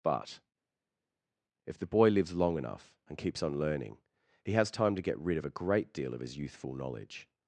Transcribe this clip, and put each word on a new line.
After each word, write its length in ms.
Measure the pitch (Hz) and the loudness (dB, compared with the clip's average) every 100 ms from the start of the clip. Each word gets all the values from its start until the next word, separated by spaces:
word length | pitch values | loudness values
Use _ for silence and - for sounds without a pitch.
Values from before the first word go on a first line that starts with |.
But, 360 | 80 64 - - _ _ _ _ _ _ _ _ _ _ _ _ - | 0 -2 -4 -18 _ _ _ _ _ _ _ _ _ _ _ _ -14
if 120 | - | -10
the 80 | 92 | 0
boy 220 | 107 110 | 6 8
lives 240 | 101 85 | 6 2
long 260 | 87 87 80 | 2 2 2
enough, 380 | 62 50 - _ _ | -4 -10 -16 _ _
and 100 | 76 | -6
keeps 240 | 92 - | -6 -2
on 160 | 80 71 | -2 0
learning, 400 | 76 73 55 53 _ _ _ _ | 0 -2 -6 -12 _ _ _ _
he 80 | - | 0
has 180 | 110 107 | 2 2
time 260 | - 107 95 | 2 2 2
to 60 | |
get 160 | 87 - | -2 -2
rid 200 | 85 80 | 0 0
of 80 | |
a 60 | 71 | -2
great 420 | - 87 104 - | -4 0 0 0
deal 220 | - 65 | -6 -6
of 60 | 60 | -6
his 160 | 62 67 | -8 -8
youthful 380 | 71 - 67 | -10 -8 -10
knowledge. 540 | 65 65 58 52 - - _ | -6 -6 -8 -12 -16 -18 _